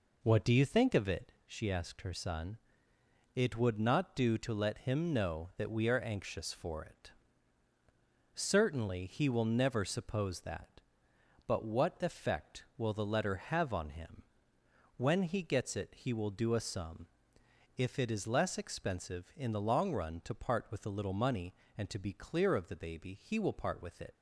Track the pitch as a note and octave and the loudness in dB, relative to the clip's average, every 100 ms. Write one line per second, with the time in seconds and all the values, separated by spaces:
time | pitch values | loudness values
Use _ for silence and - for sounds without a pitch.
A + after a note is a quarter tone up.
0 | _ _ A#2 A2 - A#2+ C#3 A3 B3+ C#3 | _ _ 6 6 8 6 6 6 6 4
1 | G2 - - _ _ - G#2+ F2+ E2+ - | 2 -2 -4 _ _ -4 0 0 -2 -8
2 | - F2 F#2 D#2+ E2+ A2 _ _ _ _ | -8 -6 -4 -4 -6 -10 _ _ _ _
3 | _ _ _ - B2 A2+ A#2+ G#2+ A2 D3 | _ _ _ 0 0 4 2 4 4 4
4 | F#3 - A#2+ A2+ - G#2+ G#2 - - C3+ | 2 2 2 2 0 0 0 -2 -2 0
5 | E3+ C3+ F#2+ D#2+ F2+ - G#2 A2 A2+ B2 | 2 2 2 -2 -8 -6 -4 2 2 2
6 | A2+ G2+ - - - - F2 D#2 D#2+ - | 0 -4 -6 -8 -8 -8 -6 -6 -8 -18
7 | - - _ _ _ _ _ _ _ _ | -20 -20 _ _ _ _ _ _ _ _
8 | _ _ _ - - G3 A3 C#3 G#2 F2+ | _ _ _ -8 2 4 4 2 -2 -2
9 | F#2 - D3 A#2 A2+ A#2 C3+ B2 F#2 - | -6 0 2 4 2 4 2 2 -2 -4
10 | - G#2+ G2 F2 - E2 - - _ _ | -4 -2 -2 -4 -8 -10 -12 -20 _ _
11 | _ _ _ _ - G#2+ A2+ A2+ - - | _ _ _ _ -2 -2 0 0 0 0
12 | F3 - - D#2+ - - - - A2+ G#2 | -6 -2 -2 -2 -4 -20 -18 -4 -2 0
13 | G#2 A2 G#2 F#2+ - E3 D#3 G2 D2+ D#2 | 0 2 0 -2 -2 -2 0 -2 -4 -10
14 | E2 E2 - _ _ _ _ _ _ - | -12 -16 -20 _ _ _ _ _ _ -2
15 | B2+ F3+ F3 F#3+ E3 C3+ - G#2+ - - | 2 2 2 -2 0 0 0 -6 -6 -6
16 | B2+ A2+ G#2 G2 A2+ A#2 - G#2 D#2+ E2 | -2 0 -2 0 2 2 0 -6 -8 -10
17 | E2+ _ _ - _ _ _ - B2+ - | -18 _ _ -20 _ _ _ -4 -2 0
18 | A#2+ G#2+ A2 B2 F3+ - - - G#2 F2+ | -2 -2 0 2 2 -2 -8 -6 -4 -4
19 | - F2+ - - B2+ G#2+ G#2 C3+ G3 B2 | -6 -8 -8 -6 -2 0 2 2 2 -2
20 | D#2+ E2 - A#2 - A2+ - G#2+ A2 G2+ | -2 -6 -8 -8 -2 -2 -2 -8 -6 -4
21 | G2+ F#2+ B2+ A2+ F2 - _ - G2+ G#2 | -2 0 0 0 -6 -14 _ -10 -8 -4
22 | G#2 - - E3 G3 B2 F2 D#2+ E2 E2 | -6 -8 -6 0 2 2 -2 -8 -8 -8
23 | F2+ F#2+ - A3 F3 - G2 - F2 - | -10 -14 -6 0 0 0 -4 -4 -8 -10
24 | - _ | -14 _